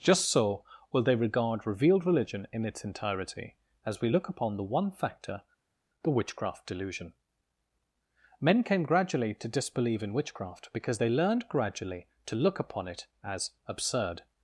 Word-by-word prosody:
Just 190 +1 +6
so 100 -2 +3 0.3
will 130 - +4
they 130 +1 +6
regard 115 -1 0
revealed 165 - +5
religion 155 - +1
in 115 0 -3
its 110 - -6
entirety 100 -5 -5 0.3
as 105 -3 -5
we 120 - +2
look 180 +9 +2
upon 115 - -2
the 100 - -4
one 155 - 0
factor, 190 - -6 0.6
the - - +4
Witchcraft - - -2
Delusion. 90 -2 -7 1.2
Men 180 - +6
came 195 -5 +2
gradually 155 - +2
to 115 - -9
disbelieve 120 -3 0
in 105 -1 -5
witchcraft 105 -10 -5
because 115 0 -2
they 115 - +2
learned 205 - +3
gradually 95 -6 -3 0.2
to - - -5
look - - +3
upon - - -5
it - - -10 0.2
as - - -3
absurd. - - -2
115 Hz, 155 wpm, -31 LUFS, 100-165 Hz, 1.2 s, Just